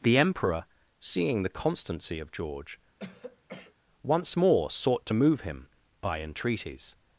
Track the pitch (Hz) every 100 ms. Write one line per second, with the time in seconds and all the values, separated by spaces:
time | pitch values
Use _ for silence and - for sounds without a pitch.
0 | 117 127 170 185 98 82 - _ _ _
1 | - 185 165 113 92 - 156 170 - 82
2 | - 80 78 - 80 71 - - _ _
3 | 190 - - _ _ - - _ _ _
4 | 120 160 170 170 185 113 73 - - 123
5 | - 110 151 143 92 69 65 _ _ _
6 | 98 80 78 76 - - - 65 - -
7 | _